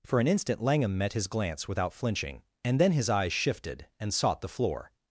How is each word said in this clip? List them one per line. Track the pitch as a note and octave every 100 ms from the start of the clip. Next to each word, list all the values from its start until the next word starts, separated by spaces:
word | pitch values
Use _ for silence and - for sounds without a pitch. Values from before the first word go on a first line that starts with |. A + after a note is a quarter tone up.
For | - B2
an | B2+
instant | G3 - A#2
Langham | A#2+ D3+ A2+ F#2+
met | G2+
his | A2+ F#2
glance | A2+ F#2 D#2 -
without | G2+ F2+
flinching | - A#2+ G2+ C#2+ C2+ _ _
and | A#2+ C3
then | F#3+
his | D#3 A#2
eyes | G#2 F2+
shifted | - D3 - E2 B1+ - _
and | G#2+
sought | - A#2 E2+
the | F#2
floor. | - A2+ B1+ - _ _